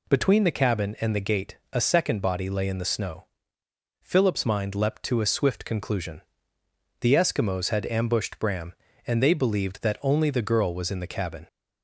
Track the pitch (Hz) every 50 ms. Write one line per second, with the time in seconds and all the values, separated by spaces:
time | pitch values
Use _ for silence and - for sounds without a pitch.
0 | _ _ 143 131 - - 196 220 208 175 - - 135 127 120 104 104 101 107 -
1 | 117 110 107 104 98 - 107 98 95 - - _ _ _ - 123 - - - 175
2 | - - 120 101 95 95 90 90 95 95 95 98 98 98 95 92 90 - - -
3 | 104 90 76 - - _ _ _ _ _ _ _ _ _ _ _ _ _ _ _
4 | _ _ - 190 202 190 151 - - 120 107 101 98 98 95 101 104 110 - -
5 | - - 127 117 107 - - - - 139 - - - - 113 107 - - 110 95
6 | 85 87 78 80 _ _ _ _ _ _ _ _ _ _ _ _ _ _ _ _
7 | - 120 131 160 185 - - - 120 101 92 92 95 - - 107 101 - 113 113
8 | 120 113 117 110 - - - _ - 104 98 87 82 87 - _ _ _ _ _
9 | _ - 120 117 123 147 175 151 135 117 104 104 98 95 92 - - 110 104 -
10 | - 135 143 156 156 151 131 127 110 - 113 113 104 90 87 90 90 - 98 92
11 | 87 - - - 92 87 82 76 - _ _ _ _ _ _ _